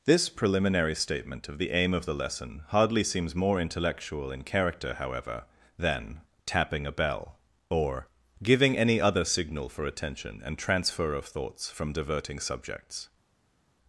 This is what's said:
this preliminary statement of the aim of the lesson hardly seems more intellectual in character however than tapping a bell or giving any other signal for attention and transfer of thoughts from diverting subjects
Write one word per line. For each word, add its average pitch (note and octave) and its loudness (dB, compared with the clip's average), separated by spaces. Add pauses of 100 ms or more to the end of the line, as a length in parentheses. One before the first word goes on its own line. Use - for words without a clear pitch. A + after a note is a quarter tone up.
this E3+ 6
preliminary F#2+ 2
statement - -4
of D2 -10
the E2+ 0
aim F2+ 4
of E2+ 0
the D2+ -2
lesson C2+ -6
hardly A2 4
seems E2+ -2
more F#2 4
intellectual D#2+ -4
in C2+ -10
character E2 -2
however B1 -6 (340)
than C#2 -2 (240)
tapping D#2 0
a C#2 -4
bell C2+ -2 (340)
or C#2+ 0 (340)
giving C3 6
any A#2 4
other F#2+ 4
signal D2+ -2
for D2+ -6
attention C2+ -8
and D2+ -4
transfer E2+ 0
of C#2 -4
thoughts - -8
from D2+ -4
diverting D2 -4
subjects - -8 (800)